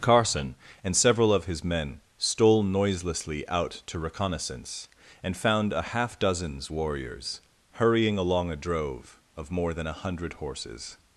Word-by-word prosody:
Carson 105 - +5 0.3
and 95 -2 -2
several 115 +2 +7
of 95 -4 +2
his 85 -5 -5
men 80 -6 -3 0.2
stole 110 -1 +6
noiselessly 90 -6 -1
out - - -2
to - - -6
reconnaissance 80 +1 -5 0.4
and 95 -1 -3
found 105 -1 +2
a - - 0
half 120 -4 -2
dozens 80 -7 -2
warriors 75 -5 -5 0.3
hurrying 115 -2 +4
along 90 -1 +1
a 80 - -5
drove 75 -4 -5 0.2
of 80 +1 -12
more 85 -2 -1
than 85 -1 -6
a 80 - -4
hundred 85 0 -6
horses. - - -9
90 Hz, 145 wpm, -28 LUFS, 80-105 Hz, 0.4 s, several